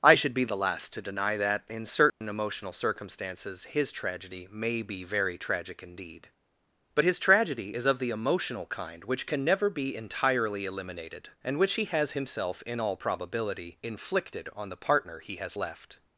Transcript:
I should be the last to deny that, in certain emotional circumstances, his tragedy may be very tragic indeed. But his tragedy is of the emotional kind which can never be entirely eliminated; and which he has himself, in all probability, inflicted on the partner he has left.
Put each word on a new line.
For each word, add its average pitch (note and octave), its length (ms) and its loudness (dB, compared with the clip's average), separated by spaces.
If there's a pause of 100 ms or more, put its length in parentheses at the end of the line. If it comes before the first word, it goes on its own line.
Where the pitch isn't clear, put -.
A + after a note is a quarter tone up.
I D#3 120 12
should C#3 180 2
be B2+ 120 4
the G#2 120 -2
last F#2+ 360 0
to A2 80 -6
deny G2+ 360 -2
that, G2+ 300 2
in A2+ 180 -6
certain C#3+ 420 4
emotional G#2 460 -4
circumstances, F#2+ 920 -4
his D3 260 0
tragedy F2+ 580 -6
may A2+ 320 -2
be G2 220 -6
very F#2 340 0
tragic F2 460 -4
indeed. F2 460 -14 (680)
But D3+ 100 4
his F3 160 2
tragedy D#3+ 580 4
is A#2+ 120 -2
of C3+ 120 4
the B2 120 0
emotional A2+ 560 0
kind E2+ 400 -8
which B2+ 200 -2
can C#3 200 -2
never G3 240 4
be C#3 260 -2
entirely A2 680 0
eliminated; F2+ 640 -6 (120)
and C#3 160 -2
which F#3+ 180 4
he A3 100 0
has D3+ 260 2
himself, A2 520 -2
in A#2+ 140 -4
all G#2 200 0
probability, F2+ 840 -2
inflicted A2+ 720 -4
on G#2 140 -8
the F2+ 80 -8
partner F2 440 0
he F#2+ 180 -10
has F#2 180 -6
left. F2 460 -6 (180)